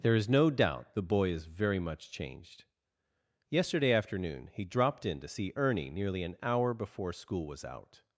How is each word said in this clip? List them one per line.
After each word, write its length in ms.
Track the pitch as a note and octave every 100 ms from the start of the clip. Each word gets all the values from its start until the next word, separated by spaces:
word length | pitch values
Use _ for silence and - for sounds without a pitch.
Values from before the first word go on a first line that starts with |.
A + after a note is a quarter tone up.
There 140 | A#2
is 120 | A2+ G#2+
no 220 | C3+ D#3+
doubt 460 | B2+ G2 C2 -
the 80 | -
boy 260 | F2+ G#2 F#2
is 160 | E2
very 320 | D#2+ E2 G#2 F#2+
much 340 | E2+ D#2 -
changed. 540 | - C#2+ C2 E2+ - _ _ _ _ _ _ _ _ _
Yesterday 400 | D3+ F3+ E3+ C3+
afternoon 560 | A2+ - G2 F2 C2+
he 180 | C2 -
dropped 420 | F#2 B2 C3 C#3+
in 140 | G#2+ D2
to 80 | D2
see 240 | - F#2+ -
Ernie 340 | C3+ G#2 C2+
nearly 320 | E2 G2+ F#2
an 140 | F2 F2
hour 320 | B2 A#2+ B2
before 400 | A2+ G2+ - F#2
school 360 | - - F#2+ D2+
was 160 | C#2+
out. 380 | B1 B1 G1+ - _